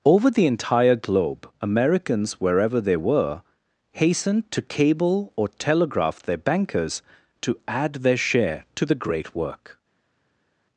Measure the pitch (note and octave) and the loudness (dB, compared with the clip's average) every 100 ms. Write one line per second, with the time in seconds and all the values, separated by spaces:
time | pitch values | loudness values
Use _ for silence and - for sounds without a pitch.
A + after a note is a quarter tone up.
0 | C#3+ G3 C4 A#3+ D#3+ A#2 - A#2+ B2 A#2+ | 6 6 4 4 2 0 0 4 4 2
1 | - F#2+ D#2+ C2+ - _ G#2 G#2+ C3+ F3+ | 2 0 0 -6 -16 _ -2 0 2 0
2 | - A2+ G#2+ - F#2 F2+ A2 B2 G2 E2+ | -2 -4 -4 -2 0 2 2 0 0 0
3 | F2+ C#3+ D2+ D#2 _ _ _ _ _ - | 0 0 -2 -6 _ _ _ _ _ -2
4 | D#3+ F3 G3 G#3+ - - - - D3 D#3 | 0 0 -2 -2 -2 -8 -6 0 2 2
5 | F3 F#3+ G3+ - G#2 _ - D#3+ E3 - | 0 -2 -4 -6 -6 _ -2 0 0 0
6 | D#2+ - - E2+ - F3 G3+ F#2 D#2+ - | -2 -4 -6 -4 -2 -2 -2 -2 -4 -8
7 | _ _ _ _ - A#2 - A#2+ D3+ C#3 | _ _ _ _ -6 -6 -6 -4 -4 -2
8 | B2+ B2+ - B2+ F#2+ D#2 - - D3+ C#3+ | 0 0 0 0 0 -4 -10 -6 -2 -2
9 | - D#2+ - E2+ D2+ - - - _ _ | -2 -4 -6 -6 -8 -8 -20 -20 _ _
10 | _ _ _ _ _ _ _ | _ _ _ _ _ _ _